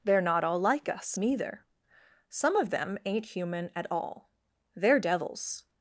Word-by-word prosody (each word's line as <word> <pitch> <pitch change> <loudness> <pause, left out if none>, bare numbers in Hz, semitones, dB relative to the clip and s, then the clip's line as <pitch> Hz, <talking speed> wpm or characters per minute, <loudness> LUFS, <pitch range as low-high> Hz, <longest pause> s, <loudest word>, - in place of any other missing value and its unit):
They're 195 -2 +5
not 170 -1 +3
all 170 +2 +1
like 260 +10 +2
us, - - -4
neither. 245 +6 -1 0.6
Some - - +2
of 405 - +3
them 195 +1 -2
ain't 215 +2 -1
human 175 -4 -5
at 170 0 -5
all, 170 -1 -5 0.5
they're 285 - +6
devils. 180 -7 -2
195 Hz, 155 wpm, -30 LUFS, 175-220 Hz, 0.6 s, they're